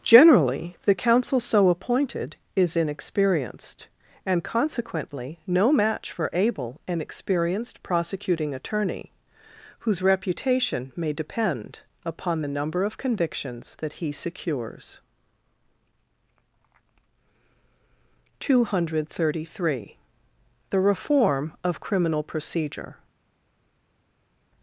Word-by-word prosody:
Generally 175 - +8
the 200 - +5
counsel 240 +6 +3
so 210 -5 +5
appointed 245 +9 -1 0.2
is 180 -4 +3
inexperienced, 165 - -1 0.4
and 180 -3 +1
consequently 170 - -3
no 190 +6 +3
match 220 -7 +1
for 165 - -2
able 160 - -1
and 175 -3 -2
experienced 185 +7 -2
prosecuting 170 -3 -1
attorney, 210 +10 -3 0.7
whose 210 -5 -1
reputation 190 - +1
may 160 -3 -2
depend 155 - -3 0.2
upon 165 0 -3
the 150 - -3
number 145 +6 -2
of 210 +2 -3
convictions 165 - -3
that 155 -1 -4
he 160 -4 -4
secures. 150 -5 -4 3.4
Two 255 -4 +4
hundred 165 -7 -1
thirty 160 0 -2
three. 150 - -3 0.7
THE 195 - +2
REFORM 190 - +2
OF 180 -2 -1
CRIMINAL 170 -7 0
PROCEDURE. 155 0 -3
175 Hz, 95 wpm, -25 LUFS, 155-210 Hz, 3.4 s, Generally